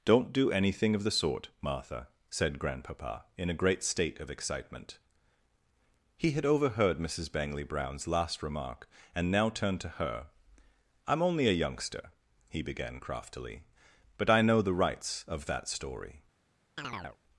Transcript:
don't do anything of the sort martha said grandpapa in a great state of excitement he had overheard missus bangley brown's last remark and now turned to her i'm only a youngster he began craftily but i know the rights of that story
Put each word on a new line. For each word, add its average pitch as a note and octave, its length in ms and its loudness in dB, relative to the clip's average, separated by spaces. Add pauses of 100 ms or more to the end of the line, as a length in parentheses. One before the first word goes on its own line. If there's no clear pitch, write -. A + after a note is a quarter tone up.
don't B2+ 300 6
do C3+ 180 4
anything G2 440 2
of G2+ 80 -2
the G#2 80 0
sort - 380 0 (120)
martha C2+ 460 -6 (240)
said D2+ 260 0
grandpapa C2 680 -6 (120)
in F2 140 -2
a D#2 100 -2
great F#2 220 4
state - 360 -2
of C#2+ 120 -10
excitement - 680 -8 (1200)
he E3 140 2
had D3 140 -2
overheard A#2+ 540 4
missus E2 300 -4
bangley D2 340 -2
brown's C#2 440 -6
last E2+ 340 0
remark D2 480 -8 (240)
and F2 160 0
now G#2 220 4
turned G2 300 -2
to - 180 -12
her A#1+ 300 -4 (800)
i'm D3+ 140 0
only E3+ 260 2
a F2+ 140 4
youngster - 500 -4 (380)
he D2+ 140 -4
began C2 360 -6
craftily B1 640 -10 (520)
but G#2 140 2
i A2+ 100 10
know A2+ 220 6
the F#2+ 120 2
rights - 540 0
of D#2+ 180 -6
that C2+ 220 -4
story B1 540 -10 (1160)